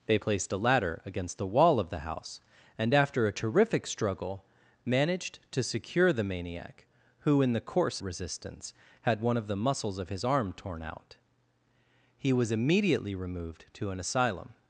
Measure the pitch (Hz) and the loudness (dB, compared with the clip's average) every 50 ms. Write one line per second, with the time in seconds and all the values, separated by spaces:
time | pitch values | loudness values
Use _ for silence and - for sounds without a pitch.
0 | _ - 110 104 - 113 107 95 - - 107 95 107 120 135 127 101 85 82 92 | _ 2 2 2 4 0 0 0 0 -4 -4 0 2 4 4 4 2 0 -2 -4
1 | _ 101 92 98 90 90 - - 104 95 98 131 160 175 151 113 92 80 90 80 | _ -8 -6 -4 -6 -6 -4 -6 -6 0 4 6 6 6 6 2 0 -2 -4 -8
2 | 73 80 78 - - - - - _ _ _ - - - _ - 110 117 131 143 | -6 -6 -8 -8 -10 -14 -18 -18 _ _ _ -20 -20 -20 _ -2 0 4 4 4
3 | 143 - - 135 113 104 98 - - 110 113 175 220 - - 143 - - - - | 4 2 2 0 0 2 0 -2 -4 0 2 2 2 4 0 -4 -4 -6 -6 -2
4 | - 101 95 - 95 92 95 95 _ _ _ _ _ _ _ _ _ 117 123 127 | -2 -2 -2 -2 -6 -8 -8 -10 _ _ _ _ _ _ _ _ _ 0 2 2
5 | 147 165 180 185 - - - - _ _ - 135 117 - - 113 - - - 170 | 2 0 0 -4 -6 -12 -14 -16 _ _ -4 -4 -2 -2 -4 -6 -8 -2 2 4
6 | 180 185 151 113 104 98 92 87 87 87 85 85 - - - - _ _ _ _ | 4 4 4 2 0 -2 -2 -4 -4 -6 -8 -10 -10 -14 -18 -20 _ _ _ _
7 | _ _ _ _ - 151 143 139 135 127 117 110 - - - 180 160 123 - - | _ _ _ _ 2 4 4 4 4 4 2 0 -2 0 0 0 2 2 -2 -4
8 | - 95 90 - 92 80 - - - 92 - 82 - - _ _ - - - _ | -8 -8 -6 -6 -8 -8 -8 -10 -10 -12 -14 -12 -16 -18 _ _ -20 -20 -20 _
9 | _ 123 113 104 113 120 117 120 107 101 101 98 110 135 139 - - 107 95 95 | _ 0 0 2 2 0 0 0 0 -2 -2 0 0 0 -2 -2 -4 -6 -4 -6
10 | 92 85 101 90 104 123 143 139 110 95 90 - - 101 85 80 80 78 - - | -6 -6 -6 -4 -2 0 0 0 -2 -2 -6 -8 -10 -10 -8 -8 -8 -10 -10 -12
11 | _ _ - _ _ _ _ _ _ _ _ _ _ _ _ _ _ _ _ _ | _ _ -20 _ _ _ _ _ _ _ _ _ _ _ _ _ _ _ _ _
12 | _ _ _ _ - 139 127 123 120 104 113 110 117 143 175 208 208 190 139 107 | _ _ _ _ 0 2 4 4 4 2 2 2 4 4 4 4 4 4 2 2
13 | 95 101 98 92 92 90 90 87 85 82 82 - - - - - 110 98 95 92 | 0 -4 -4 -4 -4 -4 -4 -6 -6 -8 -10 -12 -20 -20 -10 -6 -6 -4 -4 -6
14 | 90 - - 131 123 120 95 82 - - - _ _ | -6 -2 0 0 0 0 -2 -6 -12 -16 -20 _ _